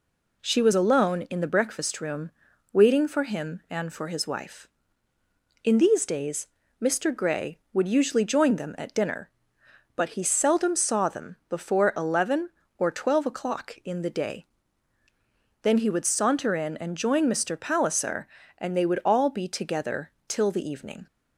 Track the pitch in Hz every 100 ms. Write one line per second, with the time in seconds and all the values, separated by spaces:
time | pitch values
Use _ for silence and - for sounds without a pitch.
0 | _ _ _ _ - 247 226 190 190 269
1 | 185 180 - 180 165 185 220 - 151 -
2 | 156 147 165 _ _ _ _ 190 220 269
3 | 294 294 277 202 156 170 _ 170 165 -
4 | 160 165 151 123 135 - - _ _ _
5 | _ _ _ _ _ _ 226 226 370 415
6 | - 151 147 151 - _ _ _ 254 -
7 | 330 240 180 151 - - _ 190 185 254
8 | 277 233 208 190 233 202 151 - - -
9 | 202 - - _ _ _ _ - _ -
10 | 170 - 180 - 277 339 349 339 - 214
11 | 180 - 82 180 _ 170 - 190 202 175
12 | 160 165 185 294 349 _ _ _ 175 -
13 | - 302 277 - 254 - - - - 180
14 | 170 - 135 - _ _ _ _ _ _
15 | _ _ _ _ _ _ 214 220 226 170
16 | - - 214 277 240 170 156 156 170 170
17 | 226 294 302 196 - 160 - 330 277 -
18 | - - - - - _ 180 180 175 180
19 | - 226 277 240 180 - 165 156 151 123
20 | 160 _ _ - 208 190 - 139 - -
21 | 175 _ _